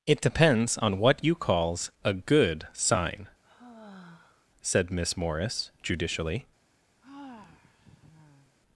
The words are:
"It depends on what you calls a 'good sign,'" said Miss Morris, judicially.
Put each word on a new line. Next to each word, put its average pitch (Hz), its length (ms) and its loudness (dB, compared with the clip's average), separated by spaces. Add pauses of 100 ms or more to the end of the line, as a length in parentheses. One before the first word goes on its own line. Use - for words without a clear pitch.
"It 151 120 4
depends 123 600 4
on 101 180 0
what 123 240 4
you 160 120 2
calls 85 560 0 (140)
a 104 100 0
'good 92 600 0
sign,'" - 540 -2 (1300)
said 92 280 0
Miss 87 260 -4
Morris, 85 540 -4 (120)
judicially. 82 640 -4 (2250)